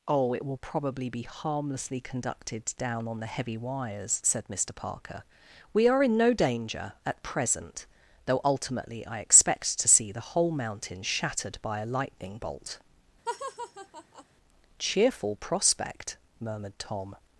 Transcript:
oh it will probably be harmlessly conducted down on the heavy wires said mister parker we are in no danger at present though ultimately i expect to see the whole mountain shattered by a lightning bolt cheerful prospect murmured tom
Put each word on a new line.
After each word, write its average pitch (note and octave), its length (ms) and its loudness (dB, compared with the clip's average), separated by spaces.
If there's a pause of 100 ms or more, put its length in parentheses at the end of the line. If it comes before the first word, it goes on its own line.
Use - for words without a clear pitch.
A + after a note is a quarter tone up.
oh C3+ 260 2
it - 120 -4
will C3+ 120 -6
probably C3+ 520 -4
be A#2+ 140 -6
harmlessly D3 760 -4
conducted - 760 -6
down A#2 300 -4
on A2+ 120 -6
the A2 80 -6
heavy A#2 300 -6
wires A#2 680 -4
said - 260 0
mister - 240 -4
parker - 500 -10 (500)
we A3+ 140 6
are C4 160 6
in A3+ 140 4
no A#3 160 6
danger A#2 600 0 (120)
at - 160 -4
present - 640 -4 (400)
though C3 180 2
ultimately B2+ 640 -2
i A2+ 140 -8
expect - 580 8
to - 100 0
see A2 240 6
the - 220 -10
whole E3+ 180 4
mountain G#2+ 520 -6
shattered - 580 -4
by G#2+ 200 -4
a A2+ 100 -6
lightning B2+ 480 -6
bolt - 400 -10 (2000)
cheerful F#3 580 0
prospect - 800 -2 (240)
murmured G#2+ 380 -8
tom G2+ 380 -8 (220)